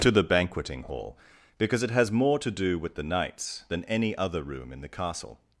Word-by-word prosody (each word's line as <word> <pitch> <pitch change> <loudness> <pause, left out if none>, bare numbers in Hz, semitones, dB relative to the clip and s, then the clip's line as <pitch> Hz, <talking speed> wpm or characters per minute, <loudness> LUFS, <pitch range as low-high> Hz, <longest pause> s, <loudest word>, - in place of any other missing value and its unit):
"To 125 - +9
the 105 -4 +7
Banqueting 90 -6 +1
Hall, - - -9 0.4
because 115 +3 +2
it 125 - 0
has 120 -3 +5
more 135 +6 +4
to 145 -4 -2
do 95 -4 0
with 85 +1 -7
the - - -5
knights 75 - -3
than 85 +1 -3
any 110 -1 +1
other 90 -3 -2
room 65 -3 -10
in 65 - -13
the 75 - -12
castle." - - -6
95 Hz, 215 wpm, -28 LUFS, 80-115 Hz, 0.4 s, To